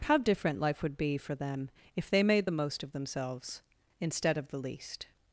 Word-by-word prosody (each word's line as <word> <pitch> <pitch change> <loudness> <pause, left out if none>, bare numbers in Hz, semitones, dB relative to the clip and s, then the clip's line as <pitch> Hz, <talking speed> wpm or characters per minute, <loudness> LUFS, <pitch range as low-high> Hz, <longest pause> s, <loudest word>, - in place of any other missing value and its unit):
How 300 +1 +7
different 200 - +2
life 150 -1 +1
would 150 -4 -2
be 145 -2 +1
for 145 +1 -5
them 135 -1 -5 0.3
if 180 - -4
they 195 0 +7
made 205 -1 +6
the 190 - 0
most 150 -4 -1
of 140 - -10
themselves 130 -3 -5 0.4
instead 160 -1 +2
of 145 -2 -5
the 140 - -6
least. 135 -1 -8
150 Hz, 205 wpm, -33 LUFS, 140-175 Hz, 0.4 s, How